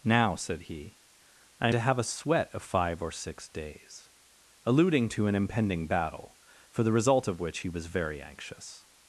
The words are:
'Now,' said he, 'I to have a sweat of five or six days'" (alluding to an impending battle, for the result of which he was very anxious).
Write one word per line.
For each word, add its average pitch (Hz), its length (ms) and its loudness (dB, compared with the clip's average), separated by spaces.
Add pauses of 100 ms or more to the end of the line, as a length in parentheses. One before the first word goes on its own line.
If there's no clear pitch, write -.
'Now,' 113 320 4
said 82 280 -6
he, 78 360 -12 (600)
'I 117 120 4
to 117 80 4
have 123 200 2
a 117 40 -2
sweat - 520 0
of 101 80 -6
five 85 400 0
or 80 80 -4
six - 360 -12
days'" - 640 -14 (560)
(alluding 139 440 4
to 104 180 0
an 104 80 2
impending 98 520 0
battle, 80 520 -4 (320)
for 120 120 0
the 110 100 4
result 123 340 4
of 90 120 -4
which 82 220 -4
he - 100 -6
was 85 180 -6
very 80 360 -4
anxious). - 640 -16 (240)